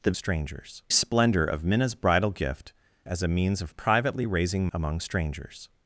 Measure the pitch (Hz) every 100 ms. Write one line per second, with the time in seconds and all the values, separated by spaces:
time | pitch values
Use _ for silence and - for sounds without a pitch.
0 | - 92 - 82 73 69 - - _ -
1 | - 117 117 95 78 76 85 107 131 110
2 | 95 87 104 92 67 69 - _ _ _
3 | - 87 87 90 92 98 82 - - 110
4 | 131 127 117 90 87 95 92 87 78 82
5 | - 98 78 73 - - - _